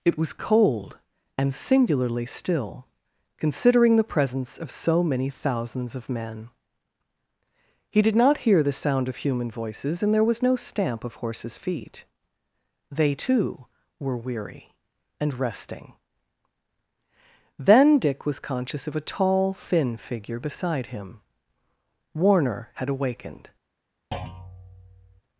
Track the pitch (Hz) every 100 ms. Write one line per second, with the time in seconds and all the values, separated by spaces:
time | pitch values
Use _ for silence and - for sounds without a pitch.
0 | 175 165 160 - - 220 196 113 95 -
1 | _ _ _ - 139 135 - 269 247 135
2 | 123 117 123 - - 160 104 120 - _
3 | _ _ _ _ 156 - 240 240 233 226
4 | 220 160 135 131 127 - 147 - - 165
5 | 175 127 135 - 143 120 117 131 123 127
6 | - 117 113 110 117 _ _ _ _ _
7 | _ _ _ _ _ _ _ _ _ 208
8 | 214 214 254 294 233 180 143 135 151 135
9 | 127 - 147 123 120 117 113 107 143 175
10 | 208 214 220 226 254 254 - - 165 117
11 | 123 - 113 113 120 - - 160 - -
12 | - _ _ _ _ _ _ _ _ 139
13 | 147 139 - 254 127 - - _ _ _
14 | 135 123 120 117 101 101 - _ _ _
15 | _ _ 147 127 127 - - 78 - -
16 | _ _ _ _ _ _ _ _ _ _
17 | _ _ _ _ _ - 135 233 294 294
18 | 160 135 147 143 - 127 123 143 - 151
19 | - - 190 190 190 190 - 175 127 113
20 | - 117 104 117 147 - 175 151 120 104
21 | 95 110 _ _ _ _ _ _ _ _
22 | _ 151 190 190 135 101 107 - 131 135
23 | 131 117 80 - - _ _ _ _ _
24 | _ - - - - - - - - -
25 | _ _ _